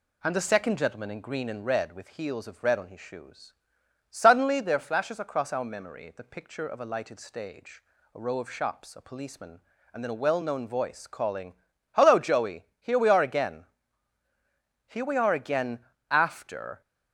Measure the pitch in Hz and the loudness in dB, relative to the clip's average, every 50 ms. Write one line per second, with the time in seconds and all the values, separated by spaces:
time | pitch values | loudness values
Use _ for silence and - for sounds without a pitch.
0 | _ _ _ _ - 156 170 190 - - 214 208 - 233 208 - 143 123 - 107 | _ _ _ _ -4 -2 -2 0 2 4 4 4 4 2 0 0 0 -2 -2 -4
1 | 107 104 104 107 - 120 139 135 127 117 107 104 101 123 131 113 87 80 87 95 | -8 -8 -8 -10 -8 -6 -6 -4 -4 -4 -6 -6 -2 0 0 0 0 -2 -8 -16
2 | 95 - - - 160 147 131 117 107 113 92 _ - 120 120 104 92 92 98 85 | -16 -16 -12 -8 -6 -6 -6 -6 -8 -10 -14 _ 2 2 2 2 -2 -12 -16 -18
3 | - - - 85 71 69 - - - - _ _ _ _ _ _ _ _ _ _ | -16 -16 -14 -14 -16 -16 -20 -20 -20 -20 _ _ _ _ _ _ _ _ _ _
4 | _ _ - - - 226 247 247 269 269 277 277 220 180 151 139 - - 160 175 | _ _ -10 8 10 10 10 10 4 0 0 0 2 0 0 0 0 -2 -2 -2
5 | 190 - 226 214 202 - - 160 139 - 147 131 127 113 107 101 95 87 73 - | -2 -4 -8 -10 -10 -4 -2 -4 -2 -2 -4 -4 -4 -6 -8 -10 -10 -12 -14 -14
6 | 82 82 - - 123 _ - 170 - _ - - 156 - - 120 123 113 113 113 | -16 -16 -16 -18 -20 _ -16 -16 -16 _ -10 -10 -8 -8 -8 -10 -8 -8 -6 -8
7 | 110 - 117 - - - - 120 107 95 82 - _ - - - _ _ _ _ | -8 -10 -16 -18 -18 -12 -10 -10 -10 -10 -12 -16 _ -20 -20 -20 _ _ _ _
8 | _ _ _ - 113 123 127 131 123 - - - 147 113 - - - - - - | _ _ _ -8 -6 -4 -4 -4 -6 -8 -6 -4 -4 -4 -4 -8 -18 -20 -20 -20
9 | _ - 127 131 139 139 - - 98 85 85 - _ _ _ _ _ _ - 120 | _ -14 -12 -10 -10 -12 -12 -14 -16 -16 -16 -20 _ _ _ _ _ _ -12 -10
10 | 123 120 113 110 135 147 160 175 165 156 139 135 120 107 120 127 120 85 - - | -8 -6 -6 0 2 2 2 2 0 -2 -4 -4 -6 -6 -4 -4 -4 -4 -6 -16
11 | - - - - 120 107 98 98 92 90 - _ _ _ _ _ _ _ _ - | -18 -18 -6 -4 -4 -2 -2 -6 -10 -12 -18 _ _ _ _ _ _ _ _ 8
12 | 269 320 262 180 - - 151 123 117 101 87 85 _ _ _ _ _ - 240 254 | 8 8 8 8 6 4 2 2 2 0 -4 -10 _ _ _ _ _ -2 0 2
13 | 233 214 202 185 156 131 131 147 131 95 80 78 78 _ _ _ _ _ _ _ | 6 6 6 6 4 2 0 -2 -2 -2 -4 -10 -20 _ _ _ _ _ _ _
14 | _ _ _ _ _ _ _ _ _ _ _ _ _ _ _ _ _ _ - 214 | _ _ _ _ _ _ _ _ _ _ _ _ _ _ _ _ _ _ -8 -6
15 | 262 277 285 254 233 208 175 147 123 - 143 131 127 123 120 117 _ _ _ _ | -4 -2 0 2 2 2 2 0 0 -2 0 0 0 -2 -4 -8 _ _ _ _
16 | _ _ 139 151 165 160 - - - - 90 62 57 60 62 - _ _ _ _ | _ _ 4 4 4 4 0 -14 -16 -12 -12 -10 -10 -10 -12 -14 _ _ _ _
17 | _ _ | _ _